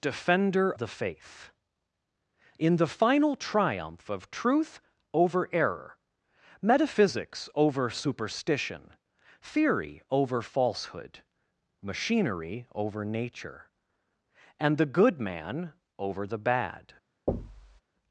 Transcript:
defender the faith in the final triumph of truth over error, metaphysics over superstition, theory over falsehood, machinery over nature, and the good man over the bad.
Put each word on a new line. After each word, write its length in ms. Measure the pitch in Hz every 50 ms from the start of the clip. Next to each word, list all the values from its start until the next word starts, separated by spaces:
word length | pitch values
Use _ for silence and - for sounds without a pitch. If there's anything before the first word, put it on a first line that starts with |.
defender 720 | - 143 120 - - - 175 185 196 196 175 190 190 190 - -
the 100 | 117 107
faith 600 | - - 120 95 80 _ - - - - - - _ _ _ _ _ _ _ _ _ _ _ _ _ _ _ _ _ _ _ _ _ -
in 160 | 151 165 175
the 100 | 160 170
final 500 | 143 - - 220 233 269 294 294 302 277
triumph 760 | - - - - 214 196 156 110 90 80 78 82 - - -
of 200 | 104 95 - _
truth 520 | - - - 240 269 311 320 - - - _ _ _ _ _ _ -
over 340 | 156 175 180 - 180 175 -
error, 460 | - 170 147 107 90 78 67 - - _ _ _ _ _ _ _ _ _ _ - - -
metaphysics 880 | - 208 254 285 311 269 - - 208 175 - 110 80 _ - - - - -
over 340 | 147 151 151 131 139 127 117
superstition, 1040 | - - - 143 123 - 110 98 - - - - 151 127 - - 90 73 71 - - _ _ _ _ _ _ - - _
theory 600 | - - - 302 311 294 185 107 80 73 73 - _ _
over 320 | 135 139 139 117 127 120
falsehood, 760 | 107 - - 139 127 120 101 - - - - 82 - - - - _ _ _ _ _ _ _ _ _ _ _ _
machinery 840 | - 98 92 - - - 233 226 196 123 95 85 80 82 101 123 120 _ -
over 320 | - 104 107 101 107 104
nature, 640 | 104 110 113 120 120 - - - 82 65 71 - _ _ _ _ _ _ _ _ _ _ _ _ _ _ _ - - _ _
and 160 | 156 147 151
the 80 | 143 160
good 380 | 139 120 170 208 254 185 143
man 500 | 113 95 90 82 76 85 117 160 180 160 - _ _ _ _ -
over 280 | 98 98 92 95 101
the 120 | 101 113 107
bad. 540 | 107 123 123 127 110 85 82 78 - - - _ _ _ _ _ _ - - - - - - - - - - _ _ _ _ _ _ _